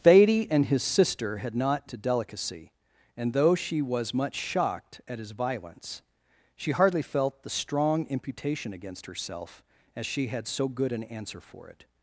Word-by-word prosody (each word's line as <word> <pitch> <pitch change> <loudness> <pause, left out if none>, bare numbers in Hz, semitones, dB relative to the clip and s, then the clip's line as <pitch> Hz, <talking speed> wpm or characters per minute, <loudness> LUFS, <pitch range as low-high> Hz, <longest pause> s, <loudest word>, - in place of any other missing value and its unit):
Thady 210 +6 +10
and 145 -2 +5
his 135 -3 +2
sister 115 - +2
had 115 +3 -6
not 135 +4 -1
to 120 - -9
delicacy; 105 -7 -3 0.4
and 120 0 -2
though 150 +7 +6
she 170 -3 -2
was 125 -5 -2
much 135 0 -1
shocked - - -2
at 125 -1 -7
his 110 -1 -10
violence, 110 -7 -6 0.5
she - - -2
hardly 180 -3 +4
felt 135 -1 -2
the - - -11
strong 155 +2 +1
imputation 135 -3 -5
against 95 0 -12
herself, - - -9 0.3
as - - -4
she 140 -2 -2
had 120 -2 -6
so 135 +4 -1
good 130 0 -2
an 115 -1 -4
answer 110 -3 -10
for - - -19
it. - - -21
130 Hz, 170 wpm, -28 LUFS, 115-145 Hz, 0.5 s, Thady